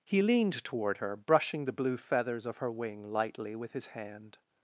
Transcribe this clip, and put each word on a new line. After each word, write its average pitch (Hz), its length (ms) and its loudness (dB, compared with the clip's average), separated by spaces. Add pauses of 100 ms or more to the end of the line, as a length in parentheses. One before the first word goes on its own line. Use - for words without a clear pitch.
He 196 200 4
leaned 208 420 4
toward 104 360 -2
her, 101 180 -2
brushing 147 480 2
the 127 80 -2
blue 127 240 0
feathers 120 480 -2
of 117 120 -6
her 123 140 -2
wing 104 400 -6
lightly 110 420 -2
with 113 200 -8
his 135 140 -6
hand. 107 500 -12 (260)